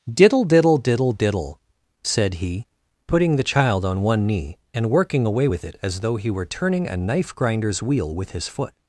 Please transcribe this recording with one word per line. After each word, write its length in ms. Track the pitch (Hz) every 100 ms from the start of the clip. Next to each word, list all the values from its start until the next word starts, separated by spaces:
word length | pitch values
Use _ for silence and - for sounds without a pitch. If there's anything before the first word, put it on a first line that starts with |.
| -
'Diddle, 320 | 113 202 262
diddle, 340 | 190 165 165 151
diddle, 360 | 123 120 127
diddle,' 460 | 110 104 101 71 - _ _ _ _
said 320 | - - 98
he, 300 | 85 90 92 - _ _ _ -
putting 280 | 170 170
the 80 | 143
child 420 | 127 139 135 95
on 160 | 92 95
one 260 | 104 110 104
knee, 300 | 104 73 - _
and 160 | 120 113
working 360 | 147 185 143
away 220 | 113 107
with 220 | 139 87
it 120 | - -
as 200 | 98 92
though 160 | 113 117
he 120 | 110
were 160 | 95
turning 420 | 90 - 185 180 175
a 100 | 90
knife 380 | 92 151 -
grinder's 460 | - 120 110 110 95
wheel 320 | 110 139 78
with 180 | 82 95
his 160 | 90 -
foot. 260 | - 131 _